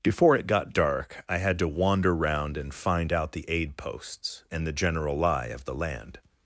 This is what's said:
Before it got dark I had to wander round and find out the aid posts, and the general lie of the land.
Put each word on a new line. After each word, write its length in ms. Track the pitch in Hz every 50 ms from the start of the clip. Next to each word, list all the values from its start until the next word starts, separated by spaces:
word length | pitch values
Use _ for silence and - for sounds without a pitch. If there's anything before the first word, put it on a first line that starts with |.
| -
Before 320 | 101 107 - 175 165 143
it 120 | 123 -
got 260 | - 107 101 - - -
dark 500 | 92 82 73 69 65 - - - - - -
I 80 | 92
had 220 | 87 92 98 92 85
to 80 | 90
wander 480 | 80 73 82 92 95 98 98 90 92 85
round 420 | 80 80 78 76 73 76 76 73
and 160 | 76 71 69 65
find 400 | - - 98 87 85 82 80 90
out 200 | 82 78 76 -
the 140 | 82 73
aid 300 | - 82 85 82 76 71
posts, 640 | - - - - - - - - - - - - - _ _
and 160 | 85 82 80
the 80 | 80 76
general 420 | 73 92 87 78 80 76 73 71
lie 320 | 73 82 85 78 65 60
of 180 | 58 57 - 69
the 100 | - 64
land. 440 | 69 85 80 67 57 55 - - - _ _ _ _ _